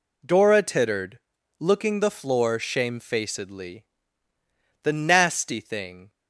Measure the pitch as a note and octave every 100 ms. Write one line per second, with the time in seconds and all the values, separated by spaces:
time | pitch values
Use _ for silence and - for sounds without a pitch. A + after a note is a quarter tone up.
0 | _ _ B2 F3+ G#3 G#3+ - D3 A2+ G2+
1 | F#2+ - _ _ _ _ D#3+ G3+ A3 G#3
2 | G#3 - C3+ B2+ A#2 A2+ - C#3 B2 A#2+
3 | - A2+ G#2+ - F#2+ G2 F2+ G2+ _ _
4 | _ _ _ _ _ _ _ _ D3+ D3+
5 | D#3 F3+ F3 - - A#2 - G#2+ F#2 F2+
6 | F#2+ _